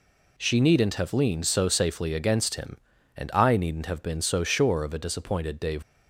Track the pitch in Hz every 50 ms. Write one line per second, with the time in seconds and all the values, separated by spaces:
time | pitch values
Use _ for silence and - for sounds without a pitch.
0 | _ _ _ _ _ _ _ _ - - 120 120 127 156 170 143 110 101 - -
1 | 90 - - 123 143 120 85 80 87 - - 101 95 92 - - 95 82 - -
2 | 90 82 78 80 - 107 110 113 - - - - - - - _ _ _ _ _
3 | _ _ _ - 71 - - 95 113 127 123 101 90 82 80 80 80 87 87 76
4 | - 87 80 80 - - - 90 85 - - - 143 127 90 78 76 76 80 78
5 | - - - - - - 101 87 80 78 73 76 - 80 78 76 - _ _ _
6 | _